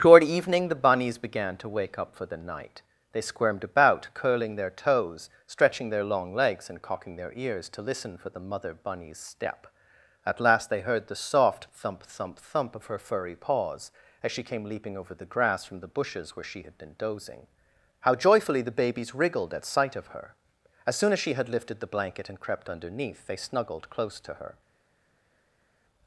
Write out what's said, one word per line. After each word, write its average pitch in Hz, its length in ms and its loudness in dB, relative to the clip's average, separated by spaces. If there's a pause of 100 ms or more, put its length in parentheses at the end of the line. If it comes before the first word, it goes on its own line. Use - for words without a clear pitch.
Toward 165 220 12
evening 175 460 0
the 147 120 -4
bunnies 127 380 4
began 101 380 -6
to 113 120 -12
wake 104 300 -4
up - 160 -8
for - 100 -8
the 87 120 -10
night. 82 440 -14 (300)
They 113 100 -4
squirmed 107 420 -2
about, 120 520 6
curling 117 400 -2
their 95 160 -4
toes, 104 580 -2 (160)
stretching 127 460 2
their 104 120 -2
long 95 300 -2
legs, 110 380 -2
and 87 100 -14
cocking 90 360 -10
their 87 180 -10
ears 117 340 -8
to - 140 -12
listen 113 340 -8
for - 140 -12
the - 80 -16
mother 95 340 -8
bunny's 85 460 -12
step. - 480 -10 (580)
At 101 160 -2
last 117 300 4
they 101 100 -2
heard 110 260 -2
the 101 80 -10
soft - 560 2
thump 98 300 -10
thump - 380 -12
thump 127 380 -6
of 110 100 -16
her 107 120 -6
furry 90 380 -6
paws 87 560 -4 (320)
as 117 80 -2
she - 100 -6
came 110 280 -8
leaping 104 260 -10
over 92 180 -12
the 90 120 -14
grass 107 400 0
from 92 160 -12
the 90 140 -16
bushes 104 380 -6
where 85 120 -10
she - 160 -12
had 78 160 -20
been 78 200 -18
dozing. 104 500 -8 (560)
How 127 120 6
joyfully 185 460 6
the 117 180 -4
babies 120 340 -2
wriggled 127 400 -2
at 73 120 -6
sight 139 320 0
of - 180 -12
her! - 200 -14 (520)
As 123 80 0
soon 208 160 2
as 196 80 2
she 156 140 -2
had 123 160 -2
lifted 113 320 -4
the 117 120 -10
blanket 101 360 -6
and 98 100 -14
crept - 300 -6
underneath 90 580 -8
they 95 100 -6
snuggled 110 520 -6
close 110 320 -6
to - 140 -12
her. - 200 -14 (1500)